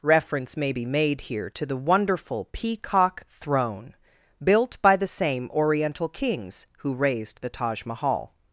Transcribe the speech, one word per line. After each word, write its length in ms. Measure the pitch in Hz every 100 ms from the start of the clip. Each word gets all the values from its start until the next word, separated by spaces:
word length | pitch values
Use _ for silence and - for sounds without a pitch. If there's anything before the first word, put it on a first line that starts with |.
Reference 540 | 147 160 - 143 127 -
may 140 | 143
be 160 | 123
made 360 | 117 143 151 139
here 280 | - 113 90
to 160 | -
the 100 | 135
wonderful 760 | 131 139 190 202 180 - 117 117
Peacock 720 | - 226 226 - 196 185 - -
Throne 680 | - 147 139 120 101 123 - _ _ _ _
built 400 | 143 214 254 -
by 140 | 202
the 120 | 190 190
same 440 | - 165 127 123
oriental 560 | 147 151 151 151 147 165
kings 600 | - 269 151 92 - - _
who 160 | 139
raised 460 | 127 139 120 107 -
the 80 | 123
Taj 360 | - 120 110
Mahal. 480 | 117 117 143 95 58 _ _